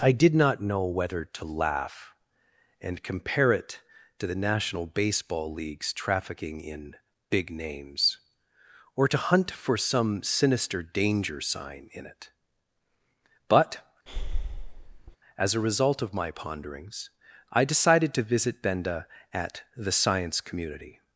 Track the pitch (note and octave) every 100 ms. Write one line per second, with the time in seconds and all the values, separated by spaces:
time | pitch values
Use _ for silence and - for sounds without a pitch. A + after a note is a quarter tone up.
0 | C3 B2 E3 D#3 C#3+ A#2 G2+ G2 F#2 F2+
1 | F2+ F2 D#2 - D#2+ D#2 D#2 C#2+ C#2 -
2 | - _ _ _ _ _ _ _ F#2 F2
3 | - F#2 - - C3 G2+ - - _ -
4 | - _ F#2 F#2 G2+ G#2+ - F2+ E2+ G2+
5 | G#2 G2+ - E2 D#2+ D#2 D#2 D2 - -
6 | - F#2+ - E2+ D#2+ D#2 D#2+ D2+ C#2+ -
7 | _ _ _ G2+ E2+ D#2+ D#2+ C#2+ C#2 C#2+
8 | - - _ _ _ _ - - - -
9 | C3+ C#3 - F3+ F#3 - - A2+ - C3
10 | A2+ G2+ - - C#3 B2 - F#2 E2 -
11 | G#2 G#2 F#2 C#2+ - - C#2 C#2 C#2 -
12 | C2+ - - _ _ _ _ _ _ _
13 | _ _ _ _ _ A#2 D#3+ - _ _
14 | - - - - - - - - - -
15 | - - _ - G2+ A2+ A2 G2+ C3+ C#3
16 | A2 G2 E2+ - D#2 D#2 D2 C#2+ F#2+ -
17 | - _ - - _ A#2 C3+ D#3 - E3
18 | D#3+ C#3 A2 A#2+ B2 - G2+ F#2 F2+ E2
19 | - - _ F#2+ E2+ - - - G2 -
20 | - F#2+ F2 - - F2+ D#2+ C#2+ D2+ -
21 | _